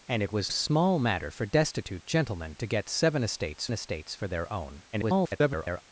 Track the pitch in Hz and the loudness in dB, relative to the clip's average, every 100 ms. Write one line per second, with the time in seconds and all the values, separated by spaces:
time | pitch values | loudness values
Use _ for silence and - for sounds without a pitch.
0 | - 120 101 104 95 - - 151 185 175 | 0 0 2 0 0 -2 2 4 4 4
1 | 117 92 73 - 107 151 156 - - 92 | 2 0 -4 -4 2 4 4 -2 -6 -10
2 | - 165 147 90 80 76 101 110 - - | 0 0 2 -4 -6 -6 -2 -2 -2 2
3 | 160 147 113 - 80 76 - 92 - 82 | 2 4 0 -2 -4 -4 -4 -4 -4 -6
4 | - - 95 87 85 104 73 73 - 107 | -6 -8 -4 -4 -4 -6 -8 -12 -6 -2
5 | 110 190 175 - 143 80 82 90 - | 2 2 2 2 2 2 -2 -6 -6